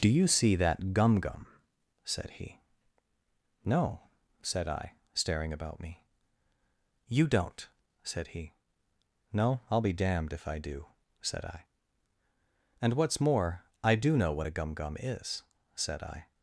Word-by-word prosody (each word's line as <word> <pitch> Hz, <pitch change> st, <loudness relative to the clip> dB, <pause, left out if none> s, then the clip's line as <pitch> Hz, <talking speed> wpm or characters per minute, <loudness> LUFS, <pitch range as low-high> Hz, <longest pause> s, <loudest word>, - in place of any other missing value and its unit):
Do 105 Hz, -, +8 dB
you 165 Hz, -, +6 dB
see 115 Hz, -, +7 dB
that 90 Hz, +1 st, +1 dB
gum 110 Hz, 0 st, +6 dB
gum?' 90 Hz, -, -7 dB, 0.6 s
said -, -, -4 dB
he.' -, -, -14 dB, 1.0 s
No,' -, -, +1 dB, 0.4 s
said -, -, -2 dB
I, -, -, -6 dB, 0.2 s
staring 80 Hz, 0 st, 0 dB
about 80 Hz, +1 st, -9 dB
me.' 85 Hz, -2 st, -14 dB, 1.0 s
You 155 Hz, +7 st, +4 dB
don't?' 90 Hz, -, 0 dB, 0.3 s
said -, -, -6 dB
he.' 80 Hz, -2 st, -11 dB, 0.8 s
No, 120 Hz, +5 st, +2 dB
I'll 115 Hz, -, +4 dB
be 100 Hz, -4 st, +1 dB
damned 90 Hz, -4 st, -1 dB
if 85 Hz, -, -10 dB
I 75 Hz, +2 st, -4 dB
do,' 70 Hz, -2 st, -9 dB, 0.3 s
said -, -, -3 dB
I;' -, -, -12 dB, 1.2 s
and 120 Hz, 0 st, +3 dB
what's 160 Hz, -1 st, +2 dB
more, 105 Hz, -, +2 dB, 0.2 s
I 110 Hz, 0 st, +7 dB
do 145 Hz, +7 st, +4 dB
know 85 Hz, -11 st, +3 dB
what 80 Hz, +2 st, -3 dB
a 80 Hz, -, -4 dB
gum 80 Hz, 0 st, -4 dB
gum 75 Hz, 0 st, -6 dB
is,' 125 Hz, -3 st, -5 dB, 0.3 s
said -, -, -2 dB
I. -, -, -12 dB
95 Hz, 145 wpm, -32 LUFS, 80-115 Hz, 1.2 s, Do